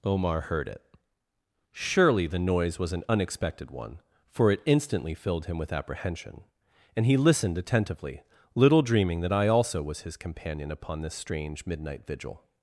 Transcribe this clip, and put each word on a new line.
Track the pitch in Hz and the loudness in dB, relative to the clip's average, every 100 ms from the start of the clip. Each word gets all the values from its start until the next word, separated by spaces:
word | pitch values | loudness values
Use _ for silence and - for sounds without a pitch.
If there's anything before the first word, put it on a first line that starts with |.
Omar | 98 98 90 80 | 0 0 2 -2
heard | 76 80 - | -2 -4 -4
it. | - _ _ _ _ _ _ _ _ _ | -12 _ _ _ _ _ _ _ _ _
Surely | - - 190 175 110 85 | -10 -2 4 6 6 0
the | 90 | 0
noise | 92 90 85 82 | 2 2 0 -2
was | 87 | -4
an | 87 - | -4 -2
unexpected | 110 90 - 82 - 64 | 0 0 -4 -6 -6 -12
one, | 67 55 85 _ _ _ | -12 -12 -14 _ _ _
for | - 110 | 2 4
it | 101 | 4
instantly | - 147 147 92 78 | 4 2 2 -4 -4
filled | 78 98 85 | -6 -4 -4
him | 78 82 | -4 -6
with | 76 | -4
apprehension, | 76 - 69 92 85 - - - _ _ _ _ | -6 -6 -6 -6 -6 -12 -18 -20 _ _ _ _
and | - | 0
he | 117 135 | 4 6
listened | 156 156 101 87 | 4 4 0 -2
attentively, | - 117 104 85 73 64 _ _ _ | 0 0 0 -6 -8 -12 _ _ _
little | - 135 160 | 4 6 6
dreaming | 127 113 92 85 | 4 2 2 0
that | 90 | 0
I | 98 104 | 2 4
also | 113 117 87 | 4 2 -4
was | 73 76 | -6 -8
his | 85 - | -10 -10
companion | 85 82 82 76 73 | -12 -10 -8 -8 -8
upon | 76 - 78 | -10 -8 -8
this | 80 | -8
strange | - - 78 76 76 - | -10 -8 -6 -6 -8 -8
midnight | 80 76 71 - | -6 -8 -10 -10
vigil. | 73 64 55 _ _ | -10 -10 -14 _ _